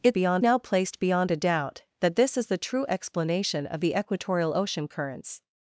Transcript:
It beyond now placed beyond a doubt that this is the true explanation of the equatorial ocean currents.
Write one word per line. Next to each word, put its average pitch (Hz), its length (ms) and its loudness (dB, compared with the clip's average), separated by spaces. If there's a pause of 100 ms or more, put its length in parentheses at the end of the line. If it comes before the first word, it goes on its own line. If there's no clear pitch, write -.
It 240 140 6
beyond 185 320 2
now 240 160 4
placed 185 400 -2
beyond 180 320 2
a 165 60 2
doubt 156 440 -2 (200)
that 175 160 2
this 262 200 4
is 240 100 -2
the 185 120 -2
true 269 280 -4
explanation 170 760 -2
of 147 160 -6
the 170 160 0
equatorial 180 580 -2
ocean 170 360 -2
currents. - 520 -10 (220)